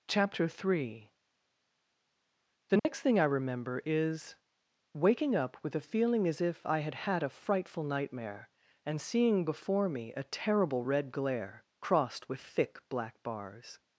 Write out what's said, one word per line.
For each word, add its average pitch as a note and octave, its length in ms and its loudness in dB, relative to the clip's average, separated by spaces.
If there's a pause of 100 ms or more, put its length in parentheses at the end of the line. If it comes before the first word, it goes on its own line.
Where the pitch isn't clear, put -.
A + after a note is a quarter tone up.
CHAPTER G3+ 420 2
three C3 640 -4 (1600)
The - 80 4
next G#3 280 2
thing A#3+ 200 4
I D#3+ 60 6
remember B2+ 600 -2
is, D#3+ 500 -2 (580)
waking A3+ 420 2
up C3 280 0
with D3 120 -6
a D3+ 60 0
feeling A3+ 480 0
as D3+ 100 -4
if F3 260 -2
I D#3 140 0
had D3+ 160 -6
had F3+ 280 -2
a C#3 60 -2
frightful F#3 540 -2
nightmare, C3 640 -6 (360)
and D3+ 160 -2
seeing A#3 420 2
before G3 460 0
me A#2 240 -6
a C3+ 100 -6
terrible E3 640 0
red C3+ 280 0
glare, B2 520 -4 (180)
crossed - 480 0
with C3 100 -6
thick - 480 -2
black A#2 360 -6
bars. G#2+ 560 -10 (200)